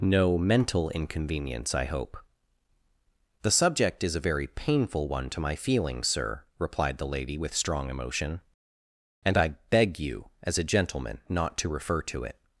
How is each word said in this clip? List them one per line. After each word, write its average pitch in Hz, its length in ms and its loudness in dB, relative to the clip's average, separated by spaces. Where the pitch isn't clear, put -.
'No 92 320 6
mental 92 540 4
inconvenience, 73 840 -4
I 65 100 0
hope?' 65 320 -6
'The 107 80 2
subject 143 520 2
is 82 120 -2
a 85 40 -2
very 73 280 0
painful 120 600 0
one 65 220 -4
to - 100 -6
my 76 160 0
feelings, 73 520 -2
sir,' 57 360 -4
replied 71 400 -2
the - 80 -4
lady 69 320 -4
with 78 180 -4
strong 71 340 -2
emotion; 65 520 -4
'and 95 140 4
I 82 120 4
beg 98 300 4
you 65 320 -6
as - 160 -2
a 87 60 0
gentleman, 73 640 0
not 85 300 0
to 85 100 -4
refer 76 320 -2
to 64 220 -8
it. - 180 -12